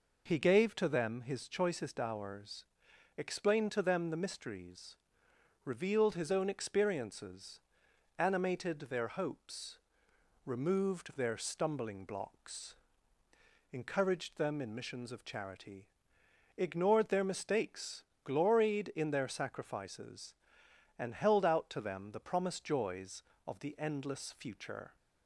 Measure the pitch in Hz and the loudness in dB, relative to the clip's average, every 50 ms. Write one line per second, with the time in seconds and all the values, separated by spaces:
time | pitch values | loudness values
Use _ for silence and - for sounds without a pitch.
0 | _ _ _ _ _ - 175 143 - 180 190 208 226 208 - - 190 151 131 123 | _ _ _ _ _ 0 0 4 6 8 8 8 8 6 2 0 0 2 4 4
1 | 117 110 113 123 113 127 139 120 - - - - 180 175 170 - 160 - - - | 2 2 -2 -4 -4 -4 -6 -6 -6 -8 -2 0 0 0 0 -2 -6 -6 -4 -4
2 | 123 113 113 104 101 98 101 101 101 104 - - - _ _ _ _ - - - | -2 -2 -2 -4 -4 -6 -6 -8 -10 -12 -14 -14 -14 _ _ _ _ -20 -20 -20
3 | - _ _ - - - - - - 202 208 220 220 208 - 208 180 185 180 175 | -20 _ _ -10 -8 -8 -8 2 4 4 4 6 2 2 0 0 2 4 2 2
4 | 170 170 160 165 185 175 - - - 131 104 92 87 87 90 - - - - _ | 2 0 0 -2 -2 -4 -4 -8 -8 -8 -8 -8 -10 -14 -16 -16 -18 -20 -20 _
5 | _ _ _ _ _ _ _ _ _ _ _ _ _ 139 120 113 170 190 208 220 | _ _ _ _ _ _ _ _ _ _ _ _ _ -8 -6 -2 0 2 4 6
6 | 214 214 165 170 165 151 190 190 190 196 190 - - - - 196 208 208 185 147 | 6 4 4 0 0 2 2 2 2 0 -2 -4 -8 0 2 2 4 4 2 0
7 | 117 104 - - 107 92 90 95 - - - - _ _ _ _ _ _ _ _ | -2 -4 -6 -10 -12 -12 -12 -14 -16 -18 -18 -18 _ _ _ _ _ _ _ _
8 | _ _ _ - 165 190 196 185 185 185 180 175 - 180 165 147 147 123 135 123 | _ _ _ 0 2 2 4 2 2 0 0 0 -2 -4 -4 -4 -6 -2 0 0
9 | 117 110 - 190 185 139 - _ _ - - - - - - - _ _ _ _ | 0 0 -2 -2 -4 -4 -4 _ _ -14 -12 -10 -10 -12 -14 -18 _ _ _ _
10 | _ _ _ _ _ _ _ _ _ 143 123 120 135 170 196 196 196 196 190 170 | _ _ _ _ _ _ _ _ _ -4 -2 0 2 2 2 4 2 0 -2 -4
11 | - - - 135 123 117 110 - - - - - 160 160 151 135 117 110 98 95 | -8 -10 -2 0 0 0 0 -2 -4 -6 -2 0 0 0 0 -2 -4 -6 -6 -8
12 | 98 - 101 98 - - _ _ _ - - - - - - - _ _ _ _ | -8 -8 -6 -6 -6 -8 _ _ _ -16 -14 -14 -14 -16 -18 -20 _ _ _ _
13 | _ _ _ _ _ _ _ _ - - _ _ _ _ - 127 117 - - 196 | _ _ _ _ _ _ _ _ -20 -20 _ _ _ _ -10 -8 -8 -2 2 2
14 | 196 190 185 165 - - - - 156 151 147 147 135 110 107 123 120 - - 127 | 4 4 2 0 -2 -12 -2 0 0 0 0 -2 -4 -4 -6 -6 -8 -8 -8 -8
15 | 120 117 123 110 _ - - 110 101 98 95 92 - 110 98 95 95 _ _ _ | -8 -8 -10 -12 _ -8 -6 -6 -6 -6 -10 -12 -14 -14 -14 -16 -16 _ _ _
16 | _ _ _ _ _ _ _ _ _ _ _ - 185 156 147 170 180 202 220 220 | _ _ _ _ _ _ _ _ _ _ _ -2 -2 -2 2 2 6 6 6 6
17 | 214 - 196 196 196 190 180 - - - 190 220 160 - - - - - - - | 6 4 2 2 2 2 -2 -4 -2 0 0 0 0 -2 -6 -10 -10 -10 -10 -12
18 | _ _ _ _ _ - 127 151 170 202 233 226 220 214 208 208 202 - - 156 | _ _ _ _ _ 0 2 4 6 6 6 6 6 4 2 0 -2 -4 -2 -2
19 | 156 156 143 139 131 123 - - 143 127 - - 135 - - 104 98 92 - - | 0 2 2 0 0 0 -2 -4 -4 -4 -4 -8 -8 -6 -6 -6 -6 -8 -10 -12
20 | 110 113 110 104 - - - _ _ _ _ - - - - - _ _ _ - | -12 -14 -12 -14 -14 -16 -16 _ _ _ _ -20 -20 -20 -20 -20 _ _ _ -6
21 | - 123 117 - 185 214 214 202 185 170 160 160 - _ - 143 104 104 95 95 | -6 -6 -4 2 6 6 6 8 6 6 4 4 2 _ -6 -4 -2 -2 -4 -4
22 | 98 104 104 110 _ - - 180 180 180 - - _ - 156 135 110 92 90 92 | -6 -8 -10 -10 _ -2 -2 0 0 0 -4 -6 _ 0 0 2 2 0 -2 -6
23 | 95 98 - - _ _ _ _ _ - - - - 143 - - 151 156 151 139 | -8 -10 -14 -16 _ _ _ _ _ -10 -10 -8 -8 -10 -6 -4 -4 -2 -2 -4
24 | 135 139 135 - - - - _ - 113 98 _ - - 107 107 - - _ _ | -4 -4 -6 -6 -8 -12 -12 _ -10 -10 -10 _ -10 -10 -10 -10 -10 -12 _ _
25 | _ _ _ _ _ | _ _ _ _ _